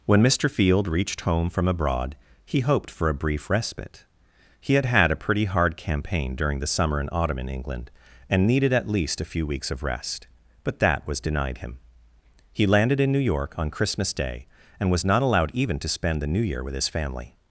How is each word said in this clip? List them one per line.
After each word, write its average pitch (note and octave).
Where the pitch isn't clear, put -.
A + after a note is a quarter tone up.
When G#2
Mister -
Field F#2+
reached E2+
home E2+
from F2+
abroad, C#2
he -
hoped B2+
for -
a D#2
brief D2+
respite. -
He -
had C3+
had G#2+
a D#2
pretty G#2
hard F2
campaign C#2+
during C#2+
the C#2+
summer D2+
and C#2+
autumn D#2
in B1+
England, C2
and F#2+
needed C3
at A#2+
least F#2+
a F2
few D#2+
weeks C#2+
of C#2
rest; -
but -
that E2
was C#2+
denied C#2
him. B1
He G#2+
landed G#2+
in C#3
New C#3
York D#2
on D#2
Christmas -
Day, B1+
and F#2+
was F2+
not G2+
allowed G2
even A#2+
to C#2+
spend D#2+
the D2
New E2+
Year C#2
with C2+
his C2
family. C2